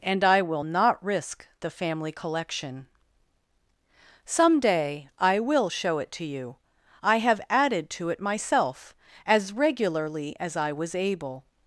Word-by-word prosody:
And 190 +1 0
I 190 0 +7
will 160 -5 -3
not 185 +8 +2
risk 190 -7 -4
the 170 - -6
family 160 -2 -5
collection. 155 -5 -7 1.4
Some 335 -2 +5
day 150 - 0
I 190 +2 +4
will 260 - +2
show 165 -1 -1
it - - -7
to 170 - -9
you. 135 -4 -9 0.5
I 215 +3 +5
have 225 -2 +3
added 240 - +2
to 170 -1 -5
it 170 - -4
myself, 205 +1 -1 0.3
as 215 -2 +3
regularly 165 - -1
as 175 -2 -6
I 150 -2 -1
was 165 +4 -6
able." 165 -9 -4
175 Hz, 145 wpm, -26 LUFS, 155-205 Hz, 1.4 s, I